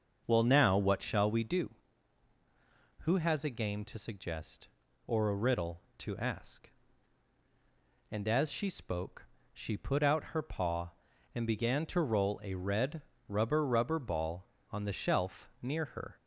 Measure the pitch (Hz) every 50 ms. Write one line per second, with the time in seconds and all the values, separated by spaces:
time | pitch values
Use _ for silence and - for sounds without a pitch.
0 | _ _ _ _ _ - 117 113 113 120 131 143 135 101 95 101 98 98 98 -
1 | - - - 104 104 107 110 113 113 113 175 185 139 - - _ _ _ _ _
2 | _ _ _ _ _ _ _ _ _ _ _ _ _ _ _ _ _ _ _ -
3 | - 156 185 185 156 170 160 156 - 147 120 110 110 104 104 104 104 - - 113
4 | - - 104 98 - 90 82 80 78 - - - - - _ _ _ _ _ _
5 | _ - 113 110 107 104 101 101 107 127 131 - 85 85 85 85 _ _ _ -
6 | - 113 98 - 110 127 98 87 - - - - - - _ _ _ _ _ _
7 | _ _ _ _ _ _ _ _ _ _ _ _ _ _ _ _ _ _ _ _
8 | _ _ 120 107 101 110 113 131 156 151 - - 208 196 - - - - 90 87
9 | 92 104 - - - - - _ _ _ _ - - - 107 - - - 135 147
10 | 151 143 151 156 - - - 160 151 - - - 92 85 85 85 87 85 - _
11 | _ _ _ _ _ _ _ - 117 110 110 95 113 117 127 147 160 - - 180
12 | 160 120 110 101 98 101 104 - - 98 95 92 90 98 101 107 123 143 151 156
13 | - _ _ _ _ - 101 104 117 117 151 156 151 135 123 117 120 135 160 160
14 | 131 104 85 78 80 82 85 90 - _ _ _ _ _ - 104 104 101 98 -
15 | - 175 160 107 92 92 - - - - - _ - 127 147 160 156 - - -
16 | - - - _ _